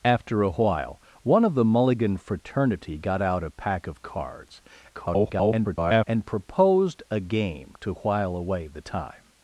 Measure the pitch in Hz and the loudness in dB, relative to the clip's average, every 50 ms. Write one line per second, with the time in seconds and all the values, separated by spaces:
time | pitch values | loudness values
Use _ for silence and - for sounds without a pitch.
0 | - 123 123 113 - - 117 104 101 98 78 - 113 104 87 76 67 60 - _ | 4 2 2 2 0 -2 0 2 2 0 2 2 2 2 2 0 -4 -6 -10 _
1 | _ - - - _ 117 165 226 233 214 156 127 117 110 110 120 127 131 123 110 | _ -20 -20 -6 _ 4 4 4 4 4 4 4 4 4 4 4 4 4 4 2
2 | 117 101 95 92 - - 104 87 _ - - 139 139 131 101 - - - 78 76 | 2 0 0 -4 -4 -6 -6 -6 _ -4 0 0 2 2 0 -2 -6 -10 -10 -6
3 | 82 104 95 95 98 92 92 90 82 78 - - - 104 95 87 - 82 76 - | -2 -2 0 0 0 0 0 -2 -4 -6 -10 -6 -4 -2 -4 -2 -4 -10 -12 -12
4 | - - - - 69 65 62 - - _ - - _ - - - - - _ - | -16 -10 -8 -8 -8 -8 -10 -16 -18 _ -20 -20 _ -20 -20 -20 -20 -20 _ -8
5 | - 98 87 101 104 - - 95 98 107 110 113 110 101 87 - 85 85 110 113 | -6 -2 0 0 0 0 0 0 2 2 2 2 0 -2 -2 -2 0 4 4 4
6 | 110 - 113 113 - - - 101 - - - - 190 190 190 185 190 180 - - | 4 2 0 -2 -2 -4 -6 -6 -6 -6 2 2 4 4 6 4 2 0 -4 -10
7 | - _ 110 107 92 90 110 110 107 95 78 67 67 - - - - 110 90 - | -8 _ -4 -4 -4 -2 -2 -2 -2 -2 -4 -8 -14 -18 -20 -10 -8 -8 -8 -4
8 | - 110 101 104 101 92 90 87 87 90 95 90 82 76 71 - - - - 92 | -2 0 0 0 0 -2 -4 -4 -4 -4 -4 -4 -6 -10 -14 -14 -12 -8 -6 -6
9 | - 117 - - _ _ _ _ | -6 -8 -14 -20 _ _ _ _